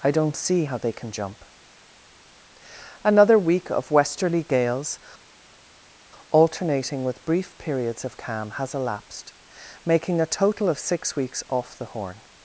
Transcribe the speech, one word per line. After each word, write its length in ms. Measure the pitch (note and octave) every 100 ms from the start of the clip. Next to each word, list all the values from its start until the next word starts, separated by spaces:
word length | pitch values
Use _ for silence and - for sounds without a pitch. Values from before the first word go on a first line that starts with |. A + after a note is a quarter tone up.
I 80 | D3
don't 240 | D3+ D#3
see 300 | D3 - F3+
how 140 | D3 B2+
they 140 | A#2
can 200 | - A#2
jump. 320 | G#2 G2 G#2 - - - - - - - - - - - - - - - -
Another 340 | G#3+ G#3 G#3 A3
week 320 | E3 F3+ -
of 220 | - -
westerly 520 | D3+ C#3+ - - E3+
gales, 560 | D#3 C3 A#2+ B2 D3 - - - - - - - - - - - - - -
alternating 760 | D#3 D#3+ - F3 C#3 B2+ C3+
with 200 | B2+ B2 -
brief 320 | E3+ F#3 -
periods 460 | - C3+ A#2 A2+
of 140 | B2+ -
calm, 340 | - A2 G#2+
has 220 | G#2 C3+
elapsed, 580 | C#3+ B2 G#2+ - - - - - - - - E3
making 340 | E3 - E3+
a 60 | D#3+
total 420 | - G3 - G3+
of 100 | D3
six 380 | - F3 - -
weeks 280 | C3 - -
off 300 | B2+ - -
the 80 | A#2
Horn. 340 | A#2 F#2+ G2+ - -